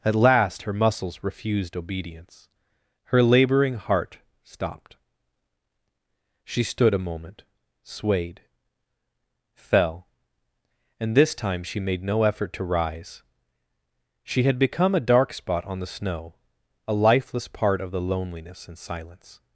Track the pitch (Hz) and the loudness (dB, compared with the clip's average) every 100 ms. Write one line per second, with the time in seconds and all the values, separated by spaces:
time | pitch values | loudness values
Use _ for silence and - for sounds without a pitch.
0 | 110 110 123 127 98 - - 101 113 - | 0 4 6 6 2 -4 -8 0 0 0
1 | 90 - 98 - 107 101 90 90 82 95 | -8 -6 -8 -6 -4 -2 -4 -8 -6 -8
2 | 90 80 82 - _ _ _ _ _ _ | -8 -12 -20 -20 _ _ _ _ _ _
3 | _ 127 120 127 131 135 139 117 - 95 | _ 4 6 6 6 4 0 -2 0 0
4 | - - _ _ _ - 90 - _ - | 0 -14 _ _ _ -8 -8 -8 _ -20
5 | _ _ _ _ _ _ _ _ _ _ | _ _ _ _ _ _ _ _ _ _
6 | _ _ _ _ - - 113 - 117 98 | _ _ _ _ -6 -4 -4 2 2 2
7 | 90 82 80 - _ _ _ _ - - | -4 -8 -12 -18 _ _ _ _ -20 -4
8 | 107 95 85 - _ _ _ _ _ _ | 0 0 0 -10 _ _ _ _ _ _
9 | _ _ _ _ _ _ _ 107 85 82 | _ _ _ _ _ _ _ 2 2 -4
10 | _ _ _ _ _ _ _ _ _ _ | _ _ _ _ _ _ _ _ _ _
11 | 110 113 151 - 101 90 87 104 95 92 | 2 4 4 0 -4 -4 -6 -6 -4 -4
12 | 95 107 107 - 101 - 90 87 82 80 | -2 2 2 0 -8 -6 -2 0 -2 -6
13 | 87 - _ _ _ _ _ _ _ _ | -16 -20 _ _ _ _ _ _ _ _
14 | _ _ - 131 127 127 135 - 190 190 | _ _ -4 0 0 2 0 2 0 0
15 | 120 123 135 - - 85 - 95 92 - | 4 4 4 -4 -4 -4 -4 -8 -8 -6
16 | 101 82 82 _ _ _ _ _ - 107 | -6 -6 -8 _ _ _ _ _ -4 2
17 | 107 127 - 123 - - 104 98 95 92 | 4 4 0 -10 -10 -2 0 0 -2 -4
18 | 90 92 92 85 82 92 - 82 - 85 | -2 -2 -4 -10 -14 -18 -18 -18 -12 -10
19 | 85 85 - - _ | -12 -20 -20 -20 _